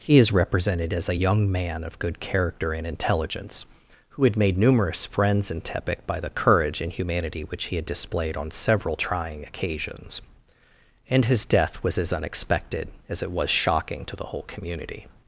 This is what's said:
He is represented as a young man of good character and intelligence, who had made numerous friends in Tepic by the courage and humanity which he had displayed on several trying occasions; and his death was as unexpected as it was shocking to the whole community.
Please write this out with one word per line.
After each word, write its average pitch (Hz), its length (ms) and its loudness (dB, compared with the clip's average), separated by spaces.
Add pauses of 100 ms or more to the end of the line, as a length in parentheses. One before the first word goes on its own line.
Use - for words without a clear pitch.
He 151 140 6
is 117 160 6
represented 87 600 0
as 87 160 2
a 90 60 0
young 95 380 2
man 87 320 -4
of 80 160 -12
good - 220 -4
character 85 500 -2
and 80 160 -4
intelligence, - 760 -2 (460)
who 143 120 0
had 110 140 4
made 98 200 2
numerous 110 480 4
friends 101 460 2
in 85 80 -6
Tepic - 480 -6
by 85 140 -4
the - 80 -6
courage 80 500 2
and 85 120 -4
humanity 85 500 -4
which - 240 -8
he - 100 -6
had 80 100 -4
displayed 80 520 -2
on 78 120 -6
several 107 460 4
trying 82 480 -6
occasions; - 800 -8 (880)
and 131 160 4
his 120 180 4
death - 400 2
was 87 140 2
as 85 160 2
unexpected 80 760 -2 (180)
as - 120 0
it 95 100 -6
was 82 180 -2
shocking - 560 -2
to - 100 -10
the - 120 -10
whole 71 160 -8
community. - 640 -10 (200)